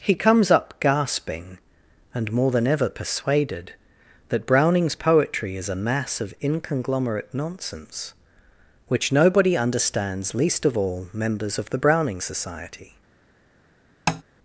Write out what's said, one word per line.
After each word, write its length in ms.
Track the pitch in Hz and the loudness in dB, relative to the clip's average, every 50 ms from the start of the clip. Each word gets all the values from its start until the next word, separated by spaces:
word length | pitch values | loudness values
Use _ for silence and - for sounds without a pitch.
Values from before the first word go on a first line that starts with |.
| - | 2
He 120 | - 185 | 0 0
comes 340 | - - 220 226 233 208 - | 4 4 4 6 6 6 6
up 240 | 254 - - - - _ | 4 4 4 -4 -10 _
gasping, 800 | - 143 139 147 143 - - - _ - 82 82 85 92 92 - _ _ _ _ _ _ _ _ _ _ | 2 2 2 2 0 -2 -4 -6 _ -6 -8 -8 -8 -14 -18 -18 _ _ _ _ _ _ _ _ _ _
and 200 | - 123 113 104 | -6 -6 -4 -2
more 180 | 110 120 131 135 | 0 0 2 2
than 160 | 123 120 117 | 2 2 2
ever 240 | 127 151 143 131 101 | 2 2 2 0 -2
persuaded 840 | - - 90 - - - - 139 143 147 147 127 104 87 87 - - _ _ _ _ _ _ _ _ _ _ _ | -2 -6 -8 -6 -6 -4 -2 0 2 2 0 0 -6 -10 -10 -14 -20 _ _ _ _ _ _ _ _ _ _ _
that 180 | 123 110 - | -4 -4 2
Browning's 480 | - 127 135 151 165 180 180 175 151 - | 4 4 6 6 4 4 2 2 0 -2
poetry 600 | _ - 160 165 156 139 - - - 110 98 95 | _ 2 6 6 6 4 4 -4 -6 -6 -6 -6
is 140 | 95 90 101 | -6 -6 -4
a 60 | 92 | -4
mass 440 | 92 101 117 127 139 131 - - - | -2 0 0 -2 -2 -2 -6 -6 -6
of 140 | 113 95 - _ | -6 -8 -8 _
inconglomerate 880 | - 139 156 160 - - 147 131 117 - 131 131 131 120 110 104 - _ - | -4 -2 -2 -2 -4 -4 -4 -4 -2 -2 -2 -2 -2 -2 -4 -4 -6 _ -8
nonsense, 840 | 127 147 165 180 185 - - - 80 78 - - - - - - _ _ _ _ _ _ _ _ _ _ _ _ _ _ | -8 -6 -8 -10 -10 -10 -10 -10 -12 -14 -14 -12 -12 -12 -12 -16 _ _ _ _ _ _ _ _ _ _ _ _ _ _
which 240 | _ 131 - - - | _ -2 -2 0 0
nobody 440 | 135 139 160 185 180 202 185 185 175 | 4 4 4 6 6 4 4 4 2
understands 760 | 131 120 123 120 117 - - - 110 101 98 95 95 95 - - | 2 0 0 0 0 -2 -2 -2 -2 -2 -2 -4 -4 -6 -4 -2
least 320 | 113 143 175 - - - | 0 0 0 0 0 0
of 100 | 147 120 | 0 2
all 320 | 110 98 95 90 92 90 87 - | 2 0 0 -2 -6 -8 -8 -6
members 460 | 107 110 110 110 101 110 104 - - | -4 -2 -2 -2 -2 -4 -4 -4 -6
of 100 | 104 - | -6 -6
the 80 | - | -4
Browning 460 | 131 131 147 160 165 160 123 98 87 | 0 2 2 2 2 0 -4 -4 -6
Society. 760 | - - 92 - - 95 87 80 82 92 - - 85 - _ _ _ _ _ _ _ _ _ _ _ _ _ _ _ _ _ _ _ _ _ _ _ - - - _ _ _ _ | -8 -8 -6 -8 -8 -8 -10 -10 -12 -14 -16 -20 -20 -20 _ _ _ _ _ _ _ _ _ _ _ _ _ _ _ _ _ _ _ _ _ _ _ -6 -6 -6 _ _ _ _